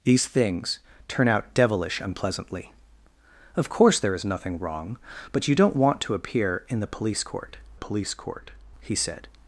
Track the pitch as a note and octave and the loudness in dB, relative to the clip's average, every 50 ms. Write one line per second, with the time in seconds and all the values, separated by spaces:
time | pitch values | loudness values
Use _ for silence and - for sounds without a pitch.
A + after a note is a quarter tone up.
0 | _ B2+ B2+ B2+ - - - C3 A#2+ G2+ F2+ E2 - - - - _ - - - | _ 4 4 4 2 0 0 0 2 2 0 -4 -4 -6 -8 -8 _ -20 -20 -20
1 | - - - - C3 A#2+ A2 G#2 - - - - B2 A2+ G#2+ F#2 E2+ D#2 - - | -16 -8 0 2 4 4 4 2 0 0 2 4 4 4 2 -2 -2 -4 -6 -6
2 | - G2 F2+ - - F#2+ F#2 - F#2+ - F#2+ F2+ - - _ _ _ _ - _ | -6 -8 -6 -4 -4 -4 -4 -6 -8 -10 -10 -12 -12 -14 _ _ _ _ -20 _
3 | _ _ _ _ _ _ - - - - - - - - - - A3+ A3+ - - | _ _ _ _ _ _ -20 -20 -20 -6 -4 -4 -4 -4 6 8 8 8 8 4
4 | - G2+ F#2 F2 - G2+ F#2+ F2+ - F#2+ E2+ E2 F2+ E2 D#2 D#2 D#2+ F#2+ G#2+ - | 0 0 -2 0 -2 -2 -2 -2 -2 -6 -6 -4 -4 -6 -6 -6 -8 -8 -10 -12
5 | - - - - - - - C#3 - C#3+ C#3+ D3 G3 G3+ - C3+ C3+ C#3 C#3+ - | -12 -18 -18 -18 -16 -4 -4 -2 0 2 4 4 4 4 4 4 4 4 2 0
6 | - - A2 F2+ - - - A#2+ G#2 F#2+ F2+ - - - A#2+ A2+ G#2 - - - | -4 -4 -4 -4 -4 -2 -2 0 0 0 -2 -4 -4 -4 -4 -4 -4 -4 -6 -4
7 | G#2+ A2 G2+ - - - - - - - - - - - - - - - G2+ G#2 | -4 -2 -2 -4 -6 -6 -8 -10 -10 -12 -18 -20 -20 -20 -16 -16 -8 -4 -4 -4
8 | G2 - - - - - - - - - - - - - - - - - G#2+ - | -4 -4 -8 -8 -10 -10 -10 -12 -14 -18 -20 -20 -20 -20 -20 -20 -6 -6 -4 -4
9 | - E2+ E2 - - - - - - | -4 -6 -8 -12 -16 -20 -20 -20 -20